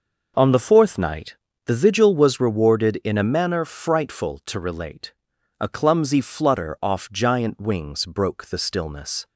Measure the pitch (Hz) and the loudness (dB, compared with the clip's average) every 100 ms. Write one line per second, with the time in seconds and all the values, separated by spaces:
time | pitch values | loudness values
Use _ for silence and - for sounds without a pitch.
0 | _ _ _ - 135 127 - 220 220 - | _ _ _ 2 4 4 6 6 6 0
1 | 82 78 - - _ _ - 120 190 214 | -4 -4 -12 -20 _ _ -4 2 2 6
2 | 208 160 143 - 123 107 110 113 110 104 | 4 6 4 4 0 4 4 4 0 -2
3 | 110 104 101 151 175 170 156 - 165 160 | -2 0 0 0 -2 -4 -6 -6 0 0
4 | 147 - 80 71 - 98 87 85 80 - | -2 -6 -6 -6 -10 -8 -6 -8 -10 -12
5 | - _ _ _ _ _ - - 151 170 | -20 _ _ _ _ _ -8 0 0 2
6 | 143 143 - - 151 127 78 78 98 95 | 2 0 -2 -2 0 0 -4 -6 -4 -4
7 | - 98 120 123 113 - 104 95 73 73 | -6 -2 -2 0 -4 -6 -6 -4 -6 -8
8 | 92 82 95 - - 78 - 95 78 73 | -6 -2 -4 -4 -10 -6 -4 -4 -6 -10
9 | 73 - - | -10 -10 -10